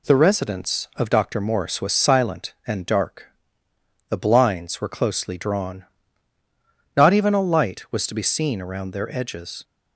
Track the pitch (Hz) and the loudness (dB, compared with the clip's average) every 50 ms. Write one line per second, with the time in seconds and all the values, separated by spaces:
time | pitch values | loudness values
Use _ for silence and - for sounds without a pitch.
0 | _ - 139 131 151 185 208 - 143 117 95 92 - - - - - _ _ - | _ 4 4 6 6 4 4 0 -4 -4 -6 -6 -6 -6 -6 -8 -8 _ _ -6
1 | 120 107 - 110 101 _ - 110 101 107 113 101 82 - - - 98 98 - - | -2 2 2 2 2 _ -4 -4 -2 0 0 -2 -2 -4 -6 -6 -6 -4 -2 0
2 | - - 135 131 123 104 85 87 - - _ _ _ - 107 95 90 - 110 98 | 4 4 4 4 4 0 -4 -8 -12 -18 _ _ _ -6 -6 -4 -2 0 2 0
3 | 90 - _ - - _ _ _ _ _ _ _ _ _ _ _ _ _ _ _ | 0 -2 _ -20 -20 _ _ _ _ _ _ _ _ _ _ _ _ _ _ _
4 | _ _ 110 90 - 107 113 127 127 110 95 85 87 85 - - 107 104 - - | _ _ -6 -2 2 4 6 6 6 4 2 -2 -6 -10 -8 -8 -8 -10 -4 -2
5 | 127 110 95 - - - 92 85 - 104 101 101 95 92 92 95 92 _ _ _ | -2 -2 -2 -4 -6 -6 -8 -6 -4 -4 -2 -2 -4 -6 -10 -12 -16 _ _ _
6 | _ _ _ _ _ _ _ _ _ _ _ _ _ _ _ _ _ _ _ 143 | _ _ _ _ _ _ _ _ _ _ _ _ _ _ _ _ _ _ _ 6
7 | 143 175 202 208 190 208 202 202 190 180 170 160 127 98 90 - - _ - 107 | 6 8 8 4 2 2 2 2 0 2 2 2 2 0 -4 -10 -10 _ -4 -4
8 | - - - 107 101 - - - 156 151 117 95 92 90 92 95 98 95 92 101 | -4 -4 -4 -4 -4 -4 -2 -2 -2 -2 -2 -4 -4 -6 -6 -6 -6 -6 -4 -4
9 | 104 - 147 127 123 - - 87 85 - - - - _ _ _ _ _ _ | -6 -4 -4 -6 -6 -6 -8 -12 -12 -12 -14 -16 -18 _ _ _ _ _ _